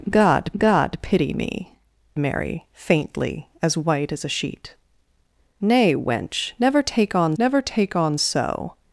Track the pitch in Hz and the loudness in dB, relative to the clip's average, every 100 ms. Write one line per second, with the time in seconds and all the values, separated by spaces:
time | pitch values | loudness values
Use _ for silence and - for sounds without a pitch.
0 | - 214 202 139 - 196 214 196 - - | 2 4 6 4 0 0 2 4 2 -4
1 | - 196 139 117 113 - 180 _ _ _ | 0 0 2 -2 -4 -6 -12 _ _ _
2 | _ - 143 - 73 160 _ - - 160 | _ -4 -2 -2 -4 -8 _ -20 0 2
3 | - - 135 - - _ 165 165 160 147 | 2 -4 -4 -6 -12 _ -2 0 0 -2
4 | 147 147 143 - - - - _ _ _ | -2 -6 -6 -6 -6 -8 -18 _ _ _
5 | _ _ _ _ _ _ 202 254 208 131 | _ _ _ _ _ _ 2 4 4 2
6 | - 113 - - - - 247 285 277 - | 0 -2 -4 -8 -10 0 2 2 0 0
7 | 208 185 165 156 247 269 262 - 196 175 | 0 2 0 2 0 0 -2 -2 0 0
8 | 160 147 - 147 - - - - _ | 0 0 -2 -2 -2 -6 -10 -14 _